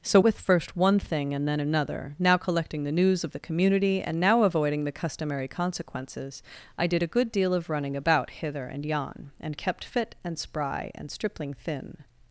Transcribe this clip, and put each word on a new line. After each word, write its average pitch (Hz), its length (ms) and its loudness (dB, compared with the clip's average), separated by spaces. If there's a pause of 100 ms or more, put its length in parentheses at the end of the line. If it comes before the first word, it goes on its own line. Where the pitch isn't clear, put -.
So, - 220 8
with 226 160 2
first - 340 2
one 190 240 4
thing 143 340 -2
and 143 140 0
then 147 140 0
another, 147 580 -2
now 180 180 6
collecting 165 460 -2
the 143 80 -2
news 180 320 4
of 156 120 -6
the 160 60 -8
community 190 600 2
and 160 180 -4
now 214 260 6
avoiding 147 400 2
the 147 80 -4
customary 143 540 -4
consequences, 139 960 -6 (360)
I 175 80 2
did 170 160 2
a 165 100 -4
good 240 180 2
deal 185 220 2
of 175 160 -2
running 143 260 -2
about 143 360 2
hither 143 340 -6
and 143 220 -6
yon, 147 520 -4
and 156 200 -6
kept - 260 -4
fit - 300 -4 (100)
and 170 140 -6
spry - 560 -4
and 147 160 -12
stripling 143 420 -6
thin. - 520 -8 (260)